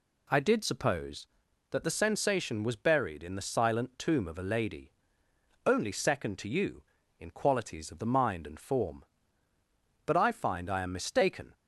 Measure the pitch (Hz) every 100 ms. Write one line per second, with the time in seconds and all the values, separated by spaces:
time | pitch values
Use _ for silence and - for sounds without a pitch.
0 | _ _ _ 143 143 226 - - 123 87
1 | 71 - - _ _ _ _ 131 160 -
2 | 214 208 - 190 - 107 107 120 165 151
3 | 98 76 85 98 - - 117 113 123 -
4 | - 156 85 82 92 113 107 73 67 _
5 | _ _ _ _ _ _ - 262 107 -
6 | - 143 123 95 101 156 202 65 _ _
7 | _ _ 85 - 143 127 - 80 80 82
8 | 110 135 123 90 73 76 - 135 90 73
9 | - _ _ _ _ _ _ _ _ _
10 | - 160 226 - 117 87 90 95 90 90
11 | - - 185 - 65 _